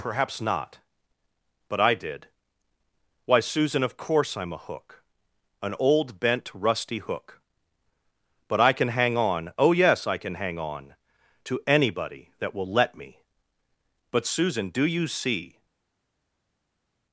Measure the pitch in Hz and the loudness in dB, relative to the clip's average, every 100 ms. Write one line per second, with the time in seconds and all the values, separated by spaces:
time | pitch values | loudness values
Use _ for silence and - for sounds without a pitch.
0 | 120 117 135 - 110 87 - - _ _ | -4 -2 -2 -2 -2 -2 -4 -16 _ _
1 | _ _ _ _ _ _ _ 98 110 113 | _ _ _ _ _ _ _ 2 2 2
2 | 85 71 - _ _ _ _ _ _ _ | -4 -12 -16 _ _ _ _ _ _ _
3 | _ _ - 123 113 156 151 139 127 - | _ _ 2 2 4 0 0 0 -2 -4
4 | - 156 135 104 87 78 - 73 _ - | 0 0 0 -6 -8 -10 -12 -14 _ -20
5 | _ _ _ _ _ _ 202 202 131 151 | _ _ _ _ _ _ -8 0 2 2
6 | 139 92 120 123 - 98 107 113 - 113 | 0 -2 -2 -2 -6 -2 0 0 -4 -10
7 | - 87 - - _ _ _ _ _ _ | -6 -8 -10 -20 _ _ _ _ _ _
8 | _ _ _ _ _ 107 123 135 123 120 | _ _ _ _ _ 4 4 4 0 2
9 | 120 117 107 85 82 - 147 175 180 117 | 2 2 2 0 -4 2 2 4 4 4
10 | 110 92 101 87 98 85 78 73 69 - | 0 -4 -4 -6 -6 -6 -8 -8 -14 -20
11 | _ _ _ _ - 127 - 147 127 87 | _ _ _ _ -6 -4 2 4 4 0
12 | 76 69 65 _ 101 104 92 107 120 78 | -8 -10 -20 _ -8 -6 0 2 2 -2
13 | 67 _ _ _ _ _ _ _ _ _ | -18 _ _ _ _ _ _ _ _ _
14 | _ 123 - - 180 117 98 120 156 170 | _ -2 0 -2 0 0 -4 -2 0 0
15 | 165 - 131 101 67 _ _ _ _ _ | -4 -4 -2 -4 -6 _ _ _ _ _
16 | _ _ _ _ _ _ _ _ _ _ | _ _ _ _ _ _ _ _ _ _
17 | _ | _